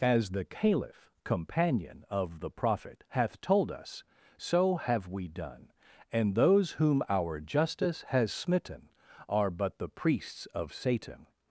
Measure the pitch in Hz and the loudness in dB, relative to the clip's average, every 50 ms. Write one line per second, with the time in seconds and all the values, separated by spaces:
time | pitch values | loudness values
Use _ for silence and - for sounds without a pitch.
0 | 127 123 123 117 110 92 92 98 90 _ - - - 214 196 139 73 58 - - | 4 6 4 4 4 2 -2 -2 -4 _ -4 2 4 4 4 2 0 -6 -12 -20
1 | - _ _ _ _ - - - - - - 160 175 175 143 104 82 52 - 73 | -20 _ _ _ _ 0 0 0 0 -4 0 0 2 2 2 0 -2 -4 -12 -18
2 | - _ 101 98 92 85 85 78 80 80 _ - - 117 107 95 - - - _ | -10 _ -2 0 0 -2 -4 -8 -8 -8 _ -2 0 0 0 0 -4 -14 -16 _
3 | - _ - 131 117 107 - - - - 190 208 156 90 67 - - - - - | -20 _ -2 0 0 0 -2 -10 0 2 2 2 2 0 -4 -10 -12 -14 -16 -16
4 | - _ _ _ _ _ _ _ - - - 175 185 190 180 - - - 120 110 | -18 _ _ _ _ _ _ _ -4 0 2 4 4 2 0 0 0 0 0 0
5 | 92 90 90 98 92 82 78 87 82 71 62 64 - - _ _ _ - - - | -2 -4 -6 -6 -6 -6 -6 -8 -8 -8 -10 -14 -20 -20 _ _ _ -20 -20 -20
6 | - _ - 117 110 101 98 110 127 170 196 202 190 - - - 160 151 147 139 | -14 _ 0 2 2 2 4 4 6 6 6 4 4 0 0 0 2 2 4 2
7 | - - 101 95 87 85 80 76 78 80 - 143 165 156 - - 180 175 165 - | 2 0 0 0 0 -2 -4 -6 -8 -2 0 0 0 0 0 -2 -2 -2 -2 -4
8 | - - - 131 117 104 - - - 170 180 180 _ - 90 80 - - _ _ | -8 -2 0 0 0 0 -2 -6 -2 0 0 0 _ -4 -14 -14 -14 -20 _ _
9 | _ - - - - - 101 107 104 98 87 85 101 95 - _ 95 82 _ - | _ -20 -20 -20 -6 -2 0 2 2 0 0 0 -2 -2 -2 _ -8 -8 _ -2
10 | - 165 143 101 - - - - - - - 87 85 78 - - - 131 117 110 | 0 0 0 0 -4 -10 -16 -16 -18 -8 -6 -6 -6 -6 -8 -4 0 0 0 0
11 | - - 64 - 78 _ _ _ _ _ | -2 -8 -14 -16 -18 _ _ _ _ _